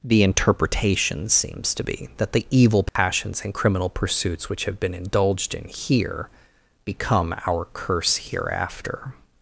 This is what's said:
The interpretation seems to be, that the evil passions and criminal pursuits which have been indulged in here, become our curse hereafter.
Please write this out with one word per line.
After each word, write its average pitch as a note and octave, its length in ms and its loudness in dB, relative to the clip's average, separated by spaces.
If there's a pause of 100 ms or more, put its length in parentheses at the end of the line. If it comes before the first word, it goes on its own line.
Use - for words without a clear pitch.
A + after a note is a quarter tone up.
The A2+ 200 6
interpretation F#2+ 1040 2
seems - 460 -2
to - 80 -6
be, - 260 -6 (100)
that G#2 140 -2
the A#2 180 0
evil A2 340 6
passions - 600 -2
and G2+ 100 -6
criminal F#2 380 0
pursuits - 580 -4
which - 180 -6
have F#2+ 140 -4
been F2+ 140 -2
indulged F#2 600 0
in - 80 -10
here, - 680 -2 (560)
become F#2 480 0 (140)
our E2+ 260 -2
curse - 440 -2
hereafter. - 960 -6 (280)